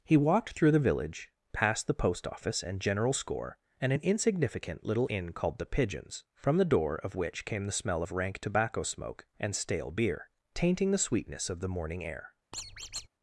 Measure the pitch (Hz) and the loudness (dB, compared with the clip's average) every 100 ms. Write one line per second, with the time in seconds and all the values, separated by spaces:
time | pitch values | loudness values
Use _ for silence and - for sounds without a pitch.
0 | - 160 147 202 - - 156 156 120 69 | 6 6 6 2 0 4 6 6 4 2
1 | 78 - - _ _ - 107 110 - - | -2 -6 -16 _ _ 0 2 2 -2 2
2 | 98 87 - - - - 78 95 101 101 | 2 2 -6 -4 -4 -2 -4 -2 0 2
3 | 120 139 - 65 62 - _ _ 131 135 | 2 0 -2 -4 -4 -10 _ _ 0 2
4 | 175 214 233 190 127 95 - 82 - 110 | 2 2 2 2 0 -2 -8 -6 0 0
5 | 127 104 87 - 87 - 82 - 117 73 | 2 -2 -4 -2 -2 -2 -2 0 0 -2
6 | - - _ _ - 170 185 110 76 78 | -10 -16 _ _ 2 4 4 4 4 -2
7 | 98 92 82 - - 104 101 - - 85 | -4 -2 -4 -4 -6 -4 -2 -4 -2 -2
8 | 87 90 95 92 110 104 113 - - - | -2 -2 -4 -4 0 0 0 -2 -6 -6
9 | 58 - - _ 104 98 - 87 65 85 | -8 -10 -18 _ -4 -4 -2 -4 -2 0
10 | 113 78 - _ _ - 175 185 196 196 | 0 -2 -8 _ _ 0 2 2 2 2
11 | - 110 - 71 - 87 92 90 80 87 | 2 0 -2 -8 -6 -4 -4 -4 -4 -6
12 | 82 69 - _ _ - - - - - | -6 -8 -12 _ _ -14 -14 -16 -12 -14
13 | - _ | -14 _